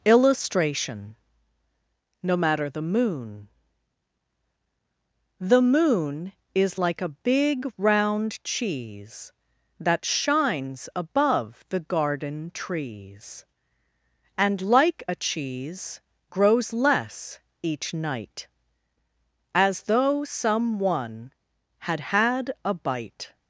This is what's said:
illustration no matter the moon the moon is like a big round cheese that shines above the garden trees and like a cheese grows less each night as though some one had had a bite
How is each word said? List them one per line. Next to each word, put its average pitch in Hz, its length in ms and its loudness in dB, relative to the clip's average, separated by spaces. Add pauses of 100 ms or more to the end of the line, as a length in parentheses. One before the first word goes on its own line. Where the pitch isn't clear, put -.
illustration 160 1120 4 (1080)
no 180 120 2
matter 156 360 0
the 151 100 -6
moon 151 680 -2 (1900)
the 208 220 6
moon 196 720 2 (220)
is 190 240 2
like 175 240 0
a 180 80 -2
big 262 560 0 (120)
round 208 680 0
cheese 113 880 -8 (440)
that 170 280 0
shines 180 880 -2
above 175 720 -2
the 185 140 -4
garden 151 680 -2
trees 104 920 -10 (920)
and 202 240 0
like 247 460 2
a 180 80 -2
cheese 139 840 -8 (280)
grows 214 460 4
less 226 640 -2 (240)
each 160 320 -4
night 151 540 -6 (1040)
as 190 300 2
though 277 420 0
some 226 520 -2
one 127 540 -4 (480)
had 165 200 -4 (120)
had 247 400 2 (140)
a 196 80 0
bite 127 580 -6 (180)